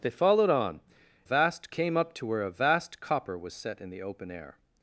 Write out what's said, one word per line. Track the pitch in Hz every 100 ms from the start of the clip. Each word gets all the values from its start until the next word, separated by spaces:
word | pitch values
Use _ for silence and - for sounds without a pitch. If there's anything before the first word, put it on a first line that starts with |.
They | 127
followed | - 185 214 208
on, | 143 101 80 _ - _ _
vast | - 135 165 - -
came | - 170 165
up | 165
to | -
where | 117 110
a | 98
vast | 90 139 165 - -
copper | - 143 - 90
was | 87
set | - 113 104
in | 95
the | 92
open | 95 95 90
air. | 87 71 - _ _